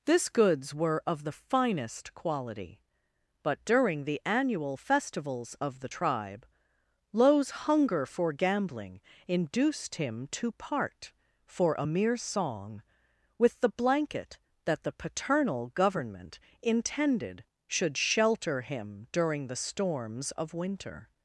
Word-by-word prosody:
This 345 +4 +5
goods 155 - +4
were 155 +1 0
of 160 -3 -2
the 155 - -3
finest 215 - -1
quality, 115 - -6 0.6
but - - 0
during 215 - +4
the 150 -2 -3
annual 195 - 0
festivals 145 - -1
of 135 -2 -6
the 125 - -8
tribe 105 -4 -3 0.7
Lo's 275 +5 +5
hunger 295 - +4
for 170 +2 -1
gambling 140 - -1 0.3
induced 185 - 0
him 135 -5 -5
to 235 +8 -3
part, 285 +5 -5 0.3
for 170 -5 +2
a 145 - -1
mere 210 +10 +2
song, 110 - -4 0.6
with 240 +2 +4
the 245 - +5
blanket 265 +7 0 0.3
that - - 0
the - - -4
paternal 260 - 0
government 125 - -1 0.2
intended 235 - 0 0.2
should 160 -7 0
shelter 220 - +3
him 110 -6 -9
during 155 -6 0
the 125 - -7
storms 135 - -3
of 160 0 -6
winter. 185 +3 -7
170 Hz, 120 wpm, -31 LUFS, -, 0.7 s, This